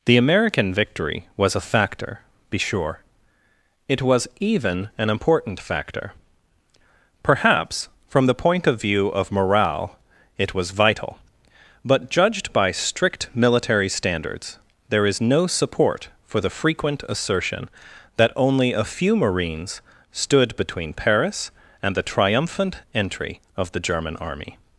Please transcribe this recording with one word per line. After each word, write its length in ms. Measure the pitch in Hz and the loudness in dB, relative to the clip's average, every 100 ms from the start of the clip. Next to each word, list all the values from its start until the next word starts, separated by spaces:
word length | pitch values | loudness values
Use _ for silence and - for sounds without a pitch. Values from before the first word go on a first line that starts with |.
The 120 | - 120 | 4 4
American 560 | 127 190 226 - 98 | 4 0 0 -2 -2
victory 540 | 92 107 - 78 82 - - | -2 -4 -4 -6 -8 -12 -2
was 180 | 98 | 0
a 60 | 95 | 0
factor, 600 | - 117 101 - - - _ _ _ | 0 0 0 -4 -12 -12 _ _ _
be 80 | 98 | -6
sure. 440 | - 101 78 76 _ _ _ _ _ _ _ _ - | -2 -4 -4 -8 _ _ _ _ _ _ _ _ -4
It 140 | 135 | 0
was 260 | 131 123 - _ | 2 2 0 _
even 500 | 202 214 107 90 101 - | -2 0 0 -2 -6 -4
an 140 | 107 | -2
important 480 | 107 - 160 - 92 | 0 2 0 0 -10
factor. 540 | - 82 - - 104 - _ _ _ _ _ _ _ _ _ _ | -6 -6 -6 -10 -10 -16 _ _ _ _ _ _ _ _ _ _
Perhaps, 680 | - 139 - - 82 - - _ _ | 0 4 4 2 -2 -8 -12 _ _
from 180 | 139 | 2
the 160 | 131 120 | 2 2
point 260 | 170 180 165 | 0 2 0
of 140 | 117 | 0
view 300 | 104 101 98 | 0 2 2
of 220 | 95 92 | 0 -2
morale, 680 | 98 95 101 92 78 87 - _ _ _ - | 0 4 4 4 0 -8 -12 _ _ _ -4
it 160 | 98 | -4
was 180 | 95 90 | -2 -4
vital, 480 | 98 107 104 - - _ _ _ _ - _ | 2 2 2 -8 -14 _ _ _ _ -20 _
but 260 | 120 135 127 | 0 0 2
judged 440 | 165 202 202 - | 2 2 0 -2
by 180 | - 95 | 2 2
strict 560 | - - - 180 - - | 0 -6 -2 -2 -2 -8
military 560 | 117 120 120 - 107 95 | 2 4 4 2 0 0
standards 680 | - 95 82 78 - - - _ _ _ | -2 -2 -2 -4 -10 -14 -18 _ _ _
there 180 | 107 104 | 2 2
is 160 | 95 | 2
no 260 | 113 143 180 | 2 2 2
support 600 | - 143 - 131 - - _ _ | 0 -2 2 2 2 -12 _ _
for 140 | 110 | -2
the 100 | 92 | -2
frequent 540 | - 160 160 151 143 - | -2 -2 -2 -4 -4 -6
assertion 580 | - - 92 - 95 95 - - - - - | -8 -2 -2 -2 -8 -12 -16 -20 -20 -10 2
that 160 | 113 - | 2 4
only 340 | 131 135 127 | 2 4 2
a 140 | 98 107 | 0 -4
few 320 | - 185 220 | -2 0 2
marines 640 | 123 90 85 78 90 - _ _ _ | 2 0 -2 -6 -10 -14 _ _ _
stood 440 | - - 139 120 - | -10 2 4 4 0
between 380 | - - 80 | -6 -4 -8
Paris 580 | - 117 107 170 - - _ _ _ | -2 2 2 0 -4 -12 _ _ _
and 120 | 98 | -2
the 160 | 87 - | -2 -2
triumphant 680 | - 98 113 160 - 196 - _ | 2 2 2 0 -2 -4 -4 _
entry 480 | 110 95 - 73 - _ - | -4 -4 -4 -10 -10 _ -6
of 160 | 90 | -4
the 60 | - | -4
German 360 | 87 85 80 73 | -2 -4 -4 -8
Army. 440 | 82 69 - - _ | -8 -10 -12 -16 _